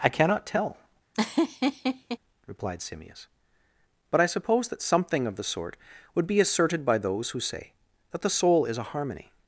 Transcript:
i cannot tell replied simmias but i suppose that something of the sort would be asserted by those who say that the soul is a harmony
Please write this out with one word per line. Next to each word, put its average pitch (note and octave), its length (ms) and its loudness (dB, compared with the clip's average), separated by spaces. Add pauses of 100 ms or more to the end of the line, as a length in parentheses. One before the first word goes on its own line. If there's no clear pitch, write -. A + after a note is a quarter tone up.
i C3+ 60 4
cannot F3+ 380 2
tell G#3 300 -2 (1700)
replied F#2 320 -8
simmias - 480 -14 (800)
but D#3+ 120 4
i F3 40 6
suppose A3+ 440 0
that - 120 -10
something E3 460 2
of G2+ 80 -4
the G2+ 80 -8
sort - 320 -6 (400)
would E3+ 120 2
be G#3 120 2
asserted E3 460 2
by A#2 120 4
those G2+ 340 -2
who F2+ 100 -6
say - 320 -10 (380)
that G3 100 -8
the G3+ 80 0
soul F3 360 4
is A2+ 120 -4
a - 180 -8
harmony C#3 380 -6 (160)